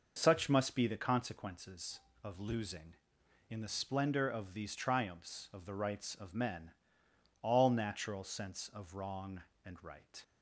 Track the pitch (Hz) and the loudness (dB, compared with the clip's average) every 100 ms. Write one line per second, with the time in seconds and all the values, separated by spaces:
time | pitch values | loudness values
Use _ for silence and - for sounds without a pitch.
0 | _ - 160 160 - 139 127 - 117 104 | _ 6 6 8 6 4 4 2 2 2
1 | - 123 - - 101 90 - 90 - - | 2 2 2 -8 -8 -8 -14 -12 -10 -12
2 | _ _ 107 90 104 117 101 87 80 - | _ _ -10 -6 -4 -2 -4 -8 -12 -20
3 | _ _ _ _ _ 113 107 - - 135 | _ _ _ _ _ -8 -4 -4 0 2
4 | 143 139 135 113 95 95 104 - - 127 | 2 2 0 -2 -4 -6 -6 -2 2 2
5 | 104 85 - - - 98 87 98 104 104 | 2 -6 -12 -14 -12 -12 -8 -2 0 -2
6 | - - 95 98 120 87 82 _ _ _ | -6 -10 -8 -2 -2 -2 -12 _ _ _
7 | _ _ _ _ 110 123 131 120 104 101 | _ _ _ _ 4 6 8 6 0 -4
8 | - 98 95 - 98 90 - 107 90 95 | -6 -6 -6 -6 -6 -8 -10 -10 -10 -6
9 | 98 95 95 92 - _ 95 85 82 71 | -4 -4 -6 -10 -12 _ -14 -12 -12 -14
10 | - - - _ | -18 -20 -20 _